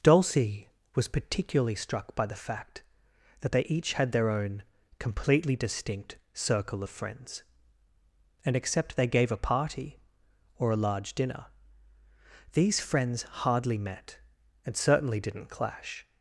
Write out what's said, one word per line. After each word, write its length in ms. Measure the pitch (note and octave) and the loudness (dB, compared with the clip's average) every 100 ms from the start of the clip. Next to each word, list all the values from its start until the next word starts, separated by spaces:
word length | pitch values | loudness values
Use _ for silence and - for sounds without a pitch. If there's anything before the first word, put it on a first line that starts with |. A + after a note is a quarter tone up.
Dulcie 640 | D3+ E3+ F#3 D3 A2 G#2 - _ _ | 10 8 6 2 0 -4 -12 _ _
was 120 | - - | -2 0
particularly 680 | - - - - C#3+ A#2 | -2 -2 -4 0 0 0
struck 400 | G#2 - A2 - | -2 -4 -6 -4
by 100 | - | -4
the 100 | A2 | -4
fact 480 | G2 - A2 - - - _ _ _ _ - | -4 -8 -8 -8 -18 -20 _ _ _ _ -6
that 120 | C3+ | 0
they 120 | B2+ | 2
each 280 | - D#3+ - | 2 -2 -2
had 180 | - C3 | 0 2
their 180 | A#2 A2+ | 2 2
own 340 | G#2+ G2+ G2+ - _ _ - | 2 -2 -6 -12 _ _ -6
completely 580 | B2 G2+ - C#3+ E3 | -4 -2 4 4 4
distinct 640 | C3 A2 - - G2+ - - _ | 0 -2 -4 -6 -8 -10 -18 _
circle 500 | - - A2 G2+ G2+ | -10 0 0 0 -8
of 80 | G2 | -8
friends, 540 | - G#2 G#2 B2+ - _ _ _ _ _ _ _ _ _ _ | -8 -10 -10 -14 -16 _ _ _ _ _ _ _ _ _ _
and 120 | D3 B2+ | -2 -2
except 420 | - E3 - - | 0 -2 -2 0
they 100 | B2 | 2
gave 240 | A#2+ A#2+ | 4 2
a 60 | G#2+ | 0
party 600 | - B2+ D3+ - C#3 - _ _ _ _ _ _ | 0 0 0 -6 -12 -16 _ _ _ _ _ _
or 140 | A#2+ | 0
a 60 | A2 | 2
large 360 | G#2 G2+ G2+ | 0 -2 -4
dinner 320 | - B2+ B2 - - - - - _ - _ - - - - | -4 -4 -4 -16 -20 -20 -20 -20 _ -20 _ -20 -20 -4 2
these 240 | G3 - | 2 2
friends 400 | - D3 B2 A#2+ | 0 0 0 -4
hardly 560 | - - C3 A#2+ B2 A2 | -8 -4 0 2 0 -2
met, 400 | G2+ F#2 - - - _ _ _ | -4 -8 -16 -20 -20 _ _ _
and 100 | - | -10
certainly 460 | A2+ - C#3+ C#3 G#2+ | -2 4 4 4 -2
didn't 300 | G2+ G#2+ - | -4 -10 -14
clash. 560 | - A2 - - - - _ | -6 -6 -6 -14 -16 -18 _